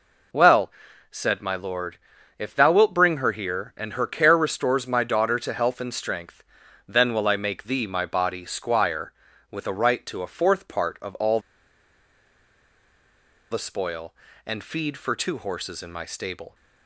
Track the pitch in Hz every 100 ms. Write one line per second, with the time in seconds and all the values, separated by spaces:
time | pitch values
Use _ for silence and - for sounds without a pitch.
0 | _ _ _ 143 170 120 95 - - -
1 | _ - 117 101 98 92 92 90 87 -
2 | _ - _ _ 107 - 143 180 214 175
3 | 175 151 127 104 92 92 104 - 107 123
4 | 120 - 156 165 151 - 131 131 123 123
5 | 117 110 113 117 - 110 123 - 123 -
6 | - 90 82 - _ _ - - - 107
7 | 123 110 104 101 104 98 104 131 104 92
8 | 90 92 90 90 87 - - 117 95 80
9 | - _ _ _ _ 101 107 98 120 123
10 | - 101 90 - 180 190 - - 85 -
11 | 101 95 107 110 - _ _ _ _ _
12 | _ _ _ _ _ _ _ _ _ _
13 | _ _ _ _ _ 113 - 104 90 82
14 | 82 _ - - - 110 - 160 151 143
15 | - 120 - 139 101 87 - 85 87 85
16 | 82 - 98 90 85 _ _ _